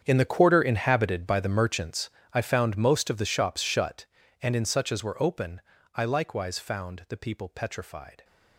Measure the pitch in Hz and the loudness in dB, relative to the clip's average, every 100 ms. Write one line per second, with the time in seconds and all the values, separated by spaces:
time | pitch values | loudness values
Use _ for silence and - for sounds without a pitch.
0 | - 131 127 - 175 170 131 104 - 127 | 4 4 2 6 6 8 4 0 2 2
1 | 101 90 90 98 98 101 113 - 82 - | 2 -2 0 0 2 2 2 0 -4 -8
2 | - _ _ 123 - 127 117 104 120 147 | -8 _ _ -4 2 2 2 2 2 2
3 | - 104 104 - 98 - - - 85 - | 0 -2 -2 0 -2 -2 -2 0 -2 -6
4 | - _ _ _ 123 120 110 139 - 110 | -20 _ _ _ -2 0 0 -2 -2 -4
5 | 104 - 160 - 87 90 _ _ _ - | -4 -2 -2 -2 -8 -10 _ _ _ -4
6 | 117 143 165 107 92 - - 104 90 90 | -2 -2 -2 -6 -6 -8 -8 -8 -6 -12
7 | - 107 113 107 95 - 110 - 90 78 | -12 -10 -8 -8 -10 -8 -8 -8 -12 -14
8 | 64 - _ _ _ | -16 -20 _ _ _